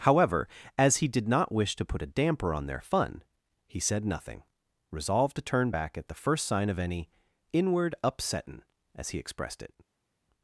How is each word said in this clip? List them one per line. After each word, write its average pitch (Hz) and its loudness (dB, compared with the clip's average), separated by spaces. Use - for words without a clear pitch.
However, 139 4
as 135 6
he 156 2
did 117 0
not 131 2
wish 107 0
to 92 -2
put - -4
a 73 -6
damper 123 0
on 73 -2
their 67 -6
fun, - 0
he - -8
said 104 0
nothing, 76 -4
resolved 98 0
to 139 -4
turn 127 0
back 80 -4
at 80 -10
the - -10
first - -2
sign 101 0
of 92 -2
any 87 -4
"inward 175 2
upsettin'," - -4
as - -8
he 85 -4
expressed - -8
it. - -14